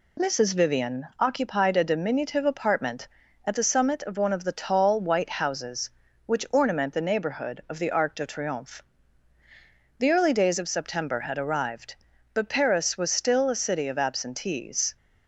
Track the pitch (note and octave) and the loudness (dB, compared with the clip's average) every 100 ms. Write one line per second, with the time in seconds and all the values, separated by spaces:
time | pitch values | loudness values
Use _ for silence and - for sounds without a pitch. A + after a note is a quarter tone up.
0 | _ - F#4+ - G#3 F#3 E3+ C#3 B2 B2+ | _ -2 -2 2 2 4 2 2 0 -4
1 | C#3 - B3 B3+ C4 G3+ F#3+ F#3 E3+ D#3+ | -8 0 0 0 -4 2 4 4 2 0
2 | F#3 C4 D4 C#4+ C#4+ C#4 G#3+ G3 B2+ A#2+ | 2 0 0 0 0 0 0 0 -2 -6
3 | - _ _ _ - G#3 A3+ C4 C4 D4 | -14 _ _ _ -4 -2 0 2 2 0
4 | - G3+ G3+ F#3+ F3+ - - F#3+ G3 G#3+ | -4 0 0 0 -2 -6 0 4 4 4
5 | F3 E3 - - D3+ C3+ B2 A#2+ - _ | 2 0 0 -2 -2 -2 -8 -8 -10 _
6 | _ _ - A3+ - C#4 C4+ D#3+ C#3 D#3+ | _ _ -2 -2 2 2 4 2 0 0
7 | E3+ G#3+ E3 C3+ B2 B2 - D#3+ E3+ E3 | 0 0 -2 -6 -8 -8 -12 -4 -2 0
8 | D#3 - C#3+ - D3 B2+ C3+ - _ _ | -2 -2 -8 -6 -6 -6 -10 -20 _ _
9 | _ _ _ _ _ - - _ _ _ | _ _ _ _ _ -20 -20 _ _ _
10 | C4 F4 E4+ A3 F#3 F3+ F3 F3 D#3+ F3 | 2 4 4 4 4 2 -2 -6 -4 -4
11 | D3+ B2 C#3 C#3 C#3+ D3+ B2 A#2 - - | -2 -4 -4 -4 -2 -2 -2 -6 -16 -20
12 | _ _ _ - G#3+ C4 C#4 F3+ - - | _ _ _ -4 -2 2 4 4 0 -2
13 | F3 - - B3 C4+ A#3 - E3+ C#3 C3+ | -2 0 2 2 2 0 -2 -2 -2 0
14 | C3+ - B2 B2+ G3+ C#3+ - - - - | -2 -2 -8 -6 -4 -6 -4 -4 -4 -6
15 | _ _ | _ _